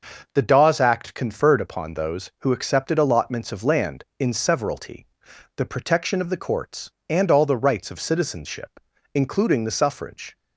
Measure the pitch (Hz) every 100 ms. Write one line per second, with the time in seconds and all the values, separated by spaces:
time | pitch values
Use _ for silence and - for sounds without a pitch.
0 | - - - - 113 139 156 147 123 117
1 | - - 120 - 151 135 95 - 80 80
2 | 78 87 - _ 131 123 - 135 - 156
3 | 147 117 - 120 - 98 117 156 90 67
4 | - _ 127 107 - 160 101 73 - -
5 | _ _ _ - _ - 127 127 - 175
6 | - 185 175 180 - 98 - - - _
7 | - 165 196 143 147 123 135 110 - 90
8 | - 160 151 87 73 - - - _ _
9 | _ 143 135 - 214 131 110 - 143 -
10 | - - - _ _